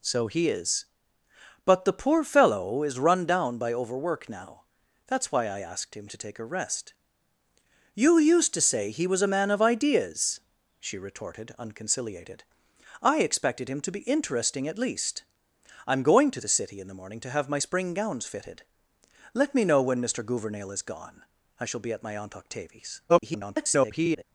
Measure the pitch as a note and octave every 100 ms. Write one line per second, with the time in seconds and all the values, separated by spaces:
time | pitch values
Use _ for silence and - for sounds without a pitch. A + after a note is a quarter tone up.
0 | - B2 A2+ E3 E3 G2+ E2+ - - _
1 | _ _ _ _ - _ - F#3 F#3+ -
2 | C4+ D#4+ C#4+ C#4+ G#3+ G2+ F#2 B2+ D3 B2+
3 | D#3 F#3 E3+ F3+ C#3 A#2+ A#2 A#2+ A#2 B2+
4 | E3+ D#3 - G2 F#2+ - _ _ _ _
5 | _ C4 - C3 A2 G2 F2 F2+ - G#2+
6 | G#2 - G#2+ G#2 A2+ F3+ A#2 - - _
7 | _ _ _ _ _ _ _ _ _ -
8 | C#4 E4 D4+ E4+ - E3+ - A#2 G#2 G#2+
9 | F3+ F#3 G3 G3 G3 G3+ A3+ A#3+ D4 A#3
10 | F2+ D#2 - - _ _ _ _ - G2
11 | F#2+ - G2 E2 A2+ - A#2 G#2 A2 -
12 | A#2 F2+ E2+ - _ _ _ _ - -
13 | A#3+ D#4 F3+ - C#3 - B2+ C#3 F#3 G3
14 | - D4+ - A#2+ - C#3 C#3+ G3 B3+ G2
15 | - - _ _ _ _ _ - - C3
16 | C3 G#3+ C#4+ - G#2 - G2+ G2+ F#2+ F#2+
17 | F#2 A2 B2+ C#3+ C#3 C#3+ - F3+ F3+ F3
18 | G#3+ C3+ - G2+ F2+ F2 _ _ _ _
19 | _ _ - A3+ C#4 C4+ F#3+ C#3+ C3 B2
20 | A#2+ - A2 B2 G#2+ G#2 G2 G2 - E2
21 | E2+ - _ _ _ _ B2 A#2+ A#2 G#2+
22 | A2 G#2 G#2 G2 _ A2+ E2 - - -
23 | _ E3+ - C3 G2+ G2+ - D3 A2+ -
24 | E3 D#3 -